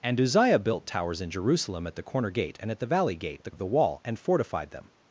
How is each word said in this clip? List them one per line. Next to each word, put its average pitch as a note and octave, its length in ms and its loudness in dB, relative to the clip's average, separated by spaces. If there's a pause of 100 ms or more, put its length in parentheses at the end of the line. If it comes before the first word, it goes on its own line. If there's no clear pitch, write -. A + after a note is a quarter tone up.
And A#2+ 160 0
Uzziah D#3+ 400 6
built G#2 280 0
towers F2 340 -2
in F2+ 80 -4
Jerusalem F#2+ 560 0
at E2 100 -6
the F2+ 80 -8
Corner A#2+ 280 -2
Gate F2+ 280 -2
and A2 120 -6
at A2 80 -6
the A#2+ 80 -4
Valley D3+ 280 0
Gate D#2+ 280 -8
at - 80 -20
the - 60 -8
of - 80 -14
the G2 80 -4
wall, G2 380 0
and A#2 160 -6
fortified G2 520 -2
them. - 200 -16 (200)